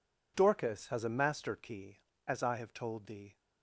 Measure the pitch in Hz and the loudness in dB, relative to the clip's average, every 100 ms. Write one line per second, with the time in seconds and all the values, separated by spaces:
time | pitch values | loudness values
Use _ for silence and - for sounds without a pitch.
0 | _ _ _ - 196 208 120 104 - 123 | _ _ _ 6 6 6 -2 -4 -4 -2
1 | 113 120 143 147 135 101 - 104 98 98 | 0 2 2 2 -4 -6 -8 -12 -12 -20
2 | _ _ - 127 127 120 113 - 120 113 | _ _ -6 0 0 -2 -6 -6 -6 -6
3 | 101 104 101 _ _ _ | -10 -14 -14 _ _ _